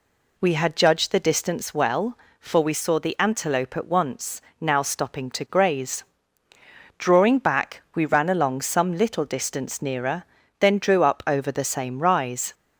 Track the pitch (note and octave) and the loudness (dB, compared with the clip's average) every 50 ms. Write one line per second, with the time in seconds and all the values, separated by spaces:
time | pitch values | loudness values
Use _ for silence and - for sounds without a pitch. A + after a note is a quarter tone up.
0 | _ _ _ _ _ _ _ _ F#3 F3+ E3 D3+ E3+ E3 - - - D#3+ D#3+ D#3+ | _ _ _ _ _ _ _ _ 0 0 0 0 -2 -2 0 2 4 4 4 2
1 | - - - F#3+ - D#3+ D#3 - - - E3+ - - - - D3+ C#3 A2+ A#2+ D3+ | -2 -2 -2 0 0 0 0 0 -2 -4 -6 -6 -8 -6 -2 0 0 0 0 -2
2 | G3+ B3 A#3 _ - _ _ _ _ - - E3+ D3+ D#3 D3+ - - - E3 D#3 | -2 -4 -6 _ -20 _ _ _ _ 0 2 2 2 2 -2 -2 -2 0 0 0
3 | - D#3+ - - F#3+ G#3+ A3 - - D#3+ C#3 B2+ C3 - - E3 - - E3+ F#3 | 0 -4 -2 0 0 0 0 -2 -2 -2 -2 -2 -2 -4 -6 -8 -4 0 0 0
4 | E3+ C3+ A#2 - - - - - _ - _ _ E3 D#3 C#3+ C#3 C#3 - - - | 0 0 -6 -10 -10 -12 -12 -14 _ -20 _ _ -2 0 0 0 0 -2 -4 -4
5 | D3 B2+ - D3 C3 B2+ - - C#3+ _ - F3+ G3 F3+ D3 C3+ C3 - - - | -6 -6 -6 -10 -10 -8 -8 -10 -10 _ 2 2 2 2 0 -4 -6 -8 -10 -12
6 | - _ _ _ _ _ _ _ _ _ _ _ - - - - - - _ _ | -12 _ _ _ _ _ _ _ _ _ _ _ -20 -20 -20 -20 -20 -20 _ _
7 | - F3+ F3+ F3+ G3 A3+ C4 C4 _ D#3+ C#3 C#3 - - - - _ _ _ E3+ | 2 4 6 6 6 6 4 2 _ 0 0 0 -2 -4 -12 -20 _ _ _ -2
8 | D#3+ C#3+ D3+ D3 D3+ F3 F#3+ F3 D3 C3+ C3 C3+ - - - F3 F3 F#3 E3+ E3 | 0 2 2 2 2 2 0 2 0 0 0 -4 -6 0 0 0 0 0 0 -2
9 | A3 A#3 - - D3 - - C3 - - - C#3+ C3 B2 - - D#3 C#3 C3 B2 | -2 -2 0 -4 -4 -4 -4 -6 -6 -6 -6 -6 -6 -6 -8 -6 -6 -6 -4 -4
10 | B2 C3 D3+ F3 - _ _ _ _ _ _ _ G3+ G3+ G3+ G3+ - - F#3+ F3+ | -4 -4 -4 -4 -8 _ _ _ _ _ _ _ 2 4 4 2 2 2 4 6
11 | D#3+ C#3+ - _ - D#3 C#3+ C#3 C3+ C#3+ C3 - C#3 - - C#3+ B2+ B2 B2 C3 | 4 4 2 _ -2 -2 -2 0 -2 -2 -4 -4 -4 -4 -4 -4 -6 -6 -6 0
12 | D#3+ F3+ F#3 D#3+ C3 B2 B2 B2 - - - _ _ _ _ | 2 2 2 2 0 -4 -6 -8 -10 -10 -12 _ _ _ _